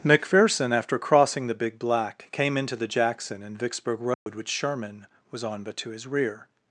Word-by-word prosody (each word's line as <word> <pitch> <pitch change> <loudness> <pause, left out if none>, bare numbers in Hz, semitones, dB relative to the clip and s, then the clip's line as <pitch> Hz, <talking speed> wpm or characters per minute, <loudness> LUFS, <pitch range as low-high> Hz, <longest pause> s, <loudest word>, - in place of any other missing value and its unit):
McPherson, 150 - +6
after 115 -2 0
crossing 140 -2 +5
the 115 - -2
Big 115 -1 -4
Black, 120 -1 -2
came 140 -1 +1
into 135 -1 -2
the 115 -1 -4
Jackson 115 -3 -1
and 105 0 -13
Vicksburg 120 -1 -4
road 120 -3 -4
which 110 +1 -10
Sherman 105 -8 -4 0.2
was 120 -1 -9
on, 105 -2 -6
but 105 +1 -11
to 115 - -6
his 110 +3 -12
rear. 130 -6 -2
120 Hz, 190 wpm, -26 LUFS, 110-135 Hz, 0.2 s, McPherson